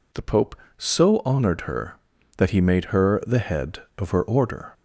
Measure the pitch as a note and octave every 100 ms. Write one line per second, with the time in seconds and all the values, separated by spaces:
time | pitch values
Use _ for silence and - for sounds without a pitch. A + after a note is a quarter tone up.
0 | _ - - G#2+ G2+ - - _ - -
1 | F3+ G#3+ - C3+ A2 E2+ - B1 - -
2 | _ _ _ - F#2+ F#2 F2+ F2+ - G2
3 | F#2+ G#2 - B2 G2 D#2 C2+ - - -
4 | F#2+ F#2 - B2 B2+ - - _